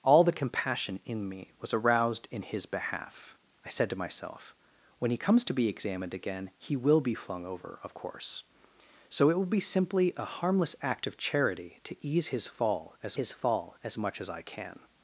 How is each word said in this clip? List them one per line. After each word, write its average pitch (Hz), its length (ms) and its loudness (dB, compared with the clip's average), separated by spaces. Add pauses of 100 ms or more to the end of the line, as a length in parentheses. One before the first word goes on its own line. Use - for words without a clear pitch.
All 151 200 10
the 170 80 6
compassion 127 720 -2
in 107 240 -4
me 95 300 -12
was 110 160 -2
aroused 117 560 4
in 110 100 -6
his 95 240 -4
behalf. - 720 -8 (260)
I - 60 -12
said 110 220 0
to 95 40 -4
myself, - 600 -8 (420)
when 120 140 0
he 117 60 2
comes 233 260 4
to - 100 -2
be 127 140 4
examined 92 460 -4
again, 95 440 -6
he - 180 -4
will 143 260 4
be 123 120 0
flung 90 320 -6
over, 90 380 -10
of - 100 -10
course; - 500 -10 (680)
so 143 200 4
it 170 80 2
will 196 80 0
be 190 140 2
simply 185 580 2
a 110 80 -4
harmless 180 560 0
act - 240 -2
of 107 120 -6
charity 92 680 0
to - 180 -8
ease 151 280 0
his 120 180 -2
fall 92 560 -2
as 110 160 -4
his 127 160 -2
fall 98 520 -2
as - 160 -6
much 104 240 -4
as 92 80 -8
I 85 100 -8
can. - 400 -12 (240)